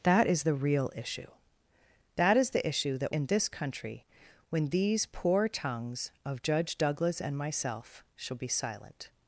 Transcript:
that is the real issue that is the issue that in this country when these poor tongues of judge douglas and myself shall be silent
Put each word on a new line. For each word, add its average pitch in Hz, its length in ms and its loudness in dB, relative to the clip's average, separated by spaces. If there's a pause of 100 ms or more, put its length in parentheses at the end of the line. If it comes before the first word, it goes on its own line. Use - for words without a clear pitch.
that 190 240 6
is 170 180 2
the 156 100 2
real 139 420 2
issue - 320 -8 (880)
that 190 220 6
is 262 140 4
the - 160 0
issue 139 300 -2
that 131 160 -2
in 147 120 0
this 208 220 2
country - 580 -8 (440)
when 156 180 2
these 202 380 2
poor 196 420 2
tongues 120 640 -6 (120)
of 139 180 -6
judge 160 360 0
douglas 165 420 0
and 143 160 -4
myself 139 680 -6 (120)
shall - 220 -8
be 127 100 -6
silent 107 600 -8 (180)